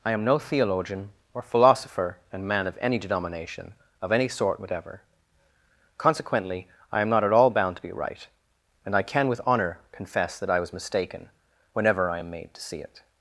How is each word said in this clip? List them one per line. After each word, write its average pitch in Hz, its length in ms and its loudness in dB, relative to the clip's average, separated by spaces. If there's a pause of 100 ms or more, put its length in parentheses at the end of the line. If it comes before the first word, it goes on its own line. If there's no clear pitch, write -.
"I 113 100 -2
am 107 120 -2
no 139 140 2
theologian, 98 720 -2 (220)
or 123 100 -8
philosopher, 117 720 4 (160)
and 95 140 -8
man 101 180 0
of 92 160 -6
any 123 160 0
denomination, 90 760 -6 (280)
of 95 100 -2
any 123 160 4
sort 101 320 -2
whatever; 90 440 -8 (960)
consequently 95 680 0 (240)
I 107 100 2
am 107 80 2
not 110 140 6
at 101 80 4
all 120 200 8
bound 98 240 2
to - 80 -16
be 87 80 -10
right, - 360 -8 (560)
and 101 120 -4
I 98 80 4
can 139 240 0
with 120 180 -2
honor 104 320 2 (140)
confess - 480 -4
that 98 100 -4
I 90 120 2
was 87 120 -6
mistaken, 92 560 -6 (440)
whenever 101 360 2
I 85 100 -2
am 85 120 -8
made 82 240 -12
to - 80 -18
see - 160 -12
it." - 240 -16 (200)